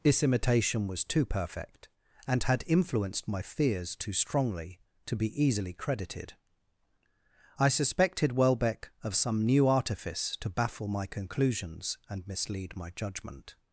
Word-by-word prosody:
This 145 -1 +5
imitation 120 -5 +3
was 90 -4 -1
too - - +2
perfect, - - -7 0.4
and 125 -1 +1
had 130 0 +2
influenced 155 - +1
my 95 -3 -3
fears 100 - -1
too 105 0 -5
strongly, 95 - 0 0.3
to - - -3
be 110 +6 -1
easily 105 -10 +1
credited. - - -6 1.3
I 135 - +6
suspected 150 +2 +3
Welbeck 125 -3 +2
of 105 -3 -2
some 110 -2 +2
new 135 +3 +6
artifice 130 -6 0
to - - -6
baffle 110 +1 -2
my 100 -1 -3
conclusions 100 -3 -2
and 95 -3 -8
mislead 95 -1 -5
my 85 -1 -9
judgment. 95 -9 -9
110 Hz, 135 wpm, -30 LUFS, 95-130 Hz, 1.3 s, I